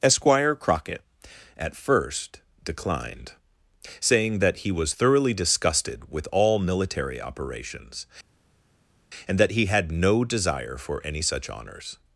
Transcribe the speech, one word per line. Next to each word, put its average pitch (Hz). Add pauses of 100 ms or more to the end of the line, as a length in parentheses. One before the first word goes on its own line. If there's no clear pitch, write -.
Esquire 143
Crockett - (520)
at 78
first - (220)
declined, 62 (680)
saying 110
that 92
he 98
was 80
thoroughly 131
disgusted 85
with 78
all 107
military 87
operations, - (1200)
and 95
that 101
he 110
had 95
no 98
desire 78
for -
any 76
such 69
honors. - (180)